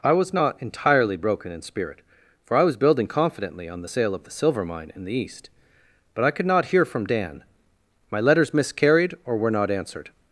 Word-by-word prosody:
I - - +5
was 185 +2 +1
not 150 -6 +1
entirely 125 -3 +2
broken 95 0 -3
in 85 -1 -12
spirit, - - -8 0.4
for - - 0
I - - +7
was - - +2
building 135 -6 +3
confidently 100 - -3
on 90 0 -11
the 85 - -12
sale 110 -2 -1
of 95 - -9
the - - -22
silver 150 -9 0
mine 85 -2 -10
in 95 - -13
the 95 - -8
east. 125 -6 -7 0.6
But - - -3
I 145 - +5
could 200 +4 -4
not 185 -2 +3
hear 180 -3 +4
from 120 -8 -5
Dan. 100 -10 -4 0.7
My 105 - -3
letters 150 +7 +4
miscarried 155 +4 +3
or 120 -2 -2
were 115 +1 0
not 100 -2 0
answered. 95 -4 -7
115 Hz, 210 wpm, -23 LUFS, 95-150 Hz, 0.7 s, I